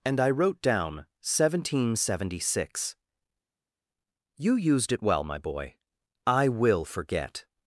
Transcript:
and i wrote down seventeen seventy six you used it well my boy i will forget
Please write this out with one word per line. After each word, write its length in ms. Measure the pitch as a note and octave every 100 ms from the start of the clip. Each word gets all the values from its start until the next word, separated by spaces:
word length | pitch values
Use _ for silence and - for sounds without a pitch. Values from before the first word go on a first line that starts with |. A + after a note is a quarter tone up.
and 160 | C3+ C3+
i 100 | C3
wrote 320 | C3+ F#3+ F3+
down 440 | C3 G#2+ D#2+ D2+ D2 _
seventeen 760 | - - D#3 F3 - C#3 A#2+ A2
seventy 440 | - F2+ F#2+ F2
six 560 | - - D#2 - - - _ _ _ _ _ _ _ _ _ _ _ _ _ -
you 180 | F3 B3
used 360 | E3 C#3 -
it 100 | B2
well 220 | G#2 D#2
my 140 | D2+ D2
boy 380 | D#2 C#2+ C#2 _ _ _ _ _ -
i 220 | B2+ C#3
will 360 | A2+ A#2+ F#2
forget 640 | D#2 - D#2 E2+ C2 - _ _